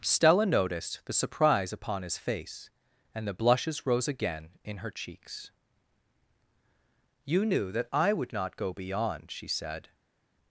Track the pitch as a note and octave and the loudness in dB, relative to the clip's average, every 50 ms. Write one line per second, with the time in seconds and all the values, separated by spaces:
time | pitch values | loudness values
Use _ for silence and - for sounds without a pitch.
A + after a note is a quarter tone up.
0 | - - - - - D#3 F3 G3+ A3 G3+ D3+ G#2+ F#2 F2+ F2+ E2 - - - - | 0 0 2 6 8 8 8 8 4 4 4 4 4 2 0 -4 -6 -8 -10 -10
1 | _ - A2 - - - - - D3+ D#3 C3 G2+ F#2+ F#2 - - - - G2+ F#2+ | _ -2 -2 -2 -2 -2 0 4 4 6 6 4 2 -2 -6 -8 -4 -4 -4 -4
2 | F#2 F2 - - - B2 A2+ F2 - - - - - - _ _ _ _ _ _ | -4 -6 -8 -6 -4 -4 -4 -4 -6 -10 -14 -16 -16 -18 _ _ _ _ _ _
3 | _ _ _ A2+ A2 G#2 F#2 - A2+ A#2+ B2 A#2+ - D#3+ D3 - - C3 B2 B2 | _ _ _ -6 -4 -4 -4 2 6 6 6 6 4 -4 -6 -4 0 0 0 2
4 | B2+ D3+ C3+ - A2 F2+ D#2+ D2+ D#2+ E2 - - _ G#2+ G#2+ F#2 F#2 A2 - - | 0 -4 -4 -2 -2 -2 -2 -6 -10 -14 -20 -14 _ -10 -8 -8 -8 -8 -8 -8
5 | - - E2 - _ - - - - - _ _ _ _ _ _ _ _ _ _ | -12 -12 -12 -16 _ -16 -16 -14 -16 -18 _ _ _ _ _ _ _ _ _ _
6 | _ _ _ _ _ _ _ _ _ _ _ _ _ _ _ _ _ _ _ _ | _ _ _ _ _ _ _ _ _ _ _ _ _ _ _ _ _ _ _ _
7 | _ _ _ _ _ B2 D#3 F#3+ G#3+ A3 F#3+ B2+ G2+ F#2 F#2 A2+ B2 - - D3 | _ _ _ _ _ 0 0 0 2 2 2 0 0 0 -2 -4 -2 0 0 0
8 | E3 G3 G#3+ F3+ B2+ - - G#2 F#2+ F#2 - - G#2+ F#2+ F2 - F#2 F#2 F#2+ G#2 | 2 2 2 0 -2 -4 -2 -4 -4 -4 -4 -4 -4 -4 -4 -4 -6 -2 -2 0
9 | A#2 G#2+ E2 D2+ - - - - - - - - D#2+ D#2 D#2 D#2+ - - _ _ | 0 -2 -2 -6 -8 -12 -12 -12 -6 -6 -6 -6 -4 -6 -8 -8 -10 -16 _ _
10 | _ _ _ _ _ _ _ _ _ _ | _ _ _ _ _ _ _ _ _ _